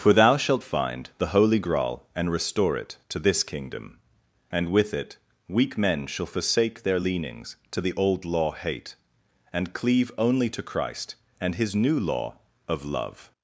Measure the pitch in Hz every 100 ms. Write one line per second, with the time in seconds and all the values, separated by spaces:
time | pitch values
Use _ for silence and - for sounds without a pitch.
0 | 208 139 110 143 - 131 - 73 64 62
1 | - _ 85 98 110 110 87 76 62 62
2 | _ 87 87 82 - - 92 65 53 -
3 | _ 87 98 90 - 73 65 57 52 -
4 | _ _ _ _ _ 87 85 101 104 73
5 | 69 - _ _ - 98 139 113 101 78
6 | 71 - 85 95 - - 117 113 95 92
7 | 92 90 71 57 55 - _ - 90 -
8 | 98 92 85 85 78 - 87 65 - -
9 | _ _ _ _ _ 87 90 - 123 123
10 | 120 - 117 131 120 107 - - 64 57
11 | - - _ _ 90 87 110 101 123 156
12 | 85 62 57 - _ _ - 80 71 67
13 | 52 50 - _